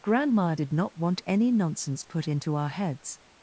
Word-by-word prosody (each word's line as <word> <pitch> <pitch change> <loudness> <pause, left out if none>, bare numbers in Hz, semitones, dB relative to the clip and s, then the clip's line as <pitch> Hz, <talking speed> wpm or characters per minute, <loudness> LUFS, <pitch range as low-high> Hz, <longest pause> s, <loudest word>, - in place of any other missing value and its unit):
Grandma 215 - +3
did 155 -2 -3
not 170 +3 0
want 175 +2 -1
any 215 +6 +4
nonsense 160 - 0
put 160 -2 -5
into 150 +1 -1
our 145 0 -1
heads. 160 -6 -5
170 Hz, 175 wpm, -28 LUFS, 150-205 Hz, -, any